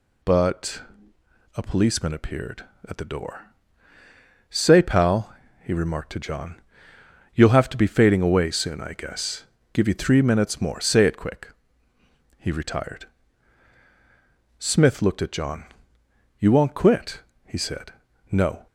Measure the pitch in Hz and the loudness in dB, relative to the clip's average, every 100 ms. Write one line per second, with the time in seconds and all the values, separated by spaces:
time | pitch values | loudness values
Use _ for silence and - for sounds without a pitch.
0 | _ _ - 90 90 - - - - - | _ _ 0 2 2 -2 -12 -14 -20 -20
1 | _ _ _ _ _ - - 95 113 - | _ _ _ _ _ -12 -6 0 0 0
2 | 82 78 - 76 58 - - _ - - | -6 -8 -10 -10 -12 -16 -20 _ -18 -14
3 | 80 73 - - - _ _ _ _ - | -12 -10 -12 -16 -20 _ _ _ _ -20
4 | - - _ _ _ - - 175 170 95 | -20 -20 _ _ _ -4 6 6 6 2
5 | 87 104 - - _ _ - 85 82 78 | 2 0 -4 -18 _ _ -8 -4 -4 -6
6 | - - - 73 85 82 _ _ - - | -10 -12 -10 -10 -12 -18 _ _ -20 -20
7 | - _ _ - 113 127 127 120 104 - | -20 _ _ 6 6 6 2 -2 0 4
8 | 110 98 90 92 82 - 87 78 76 - | 4 4 2 2 0 -4 -8 -10 -12 -14
9 | - - - - _ _ _ - 110 92 | -14 -10 -10 -12 _ _ _ -2 0 0
10 | - 135 131 110 104 - 85 52 - 117 | 2 4 4 2 0 -2 -6 -4 0 4
11 | 98 - - - - _ _ _ _ _ | 4 0 -12 -12 -20 _ _ _ _ _
12 | _ _ _ _ - 80 - - - - | _ _ _ _ -6 -6 -6 -8 -10 -16
13 | - _ _ _ _ _ _ _ _ _ | -20 _ _ _ _ _ _ _ _ _
14 | _ _ _ _ _ _ - - 147 - | _ _ _ _ _ _ -2 4 4 4
15 | 101 - - - 73 78 - - _ _ | -4 -2 -8 -6 -8 -10 -16 -20 _ _
16 | _ _ _ _ 104 131 147 - 190 240 | _ _ _ _ 2 4 2 2 2 2
17 | - - _ _ _ - - - - _ | -4 -18 _ _ _ -10 -10 -10 -14 _
18 | _ _ _ 98 90 - _ | _ _ _ 0 0 -2 _